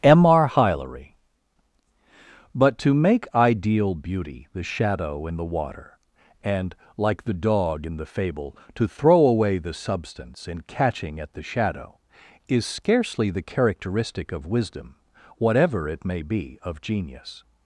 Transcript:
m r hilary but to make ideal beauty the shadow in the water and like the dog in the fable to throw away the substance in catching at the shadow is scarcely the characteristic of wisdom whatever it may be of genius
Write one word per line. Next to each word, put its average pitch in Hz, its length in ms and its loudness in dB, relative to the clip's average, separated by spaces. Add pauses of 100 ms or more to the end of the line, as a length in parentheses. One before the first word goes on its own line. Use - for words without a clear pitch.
m 160 220 8
r 160 220 6
hilary 69 680 -2 (1400)
but 127 240 4
to 143 140 4
make 180 420 4
ideal 107 580 4
beauty 78 580 -8
the 90 120 -8
shadow 82 640 -4
in 82 100 -6
the 82 80 -6
water 80 540 -8 (440)
and 92 320 -4 (220)
like 107 260 -2
the 107 120 -4
dog 85 500 -2
in 82 120 -8
the 78 100 -10
fable 73 500 -8 (160)
to 113 140 0
throw 160 400 4
away 107 320 2
the 80 160 -8
substance - 720 -10
in 85 140 -10
catching 90 580 -4
at 76 140 -12
the - 100 -14
shadow 82 560 -6 (480)
is 120 180 0
scarcely 208 640 -2
the 90 140 -6
characteristic 104 880 -4
of 78 160 -10
wisdom 104 480 -6 (420)
whatever 113 500 2
it 80 160 -8
may 90 200 -4
be 76 400 -6
of 82 180 -10
genius 90 640 -8 (220)